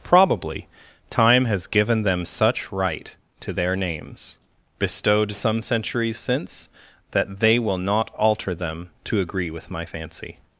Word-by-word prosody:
Probably, 185 +2 +3 0.4
time 120 +3 +5
has 100 -7 -1
given 110 +1 +2
them 90 -3 0
such - - +1
right 95 -4 -3 0.2
to - - -7
their 90 +1 0
names, 85 -5 -4 0.4
bestowed 105 0 +2
some 110 +2 +4
centuries 115 0 0
since, - - -2 0.4
that 100 0 -1
they 110 +1 +6
will 105 -6 -1
not 100 +4 0
alter 110 -3 +1
them 85 0 -7
to 105 - 0
agree 90 -1 -3
with 80 0 -11
my 85 0 -6
fancy. 80 -1 -9
100 Hz, 140 wpm, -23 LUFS, 90-110 Hz, 0.4 s, they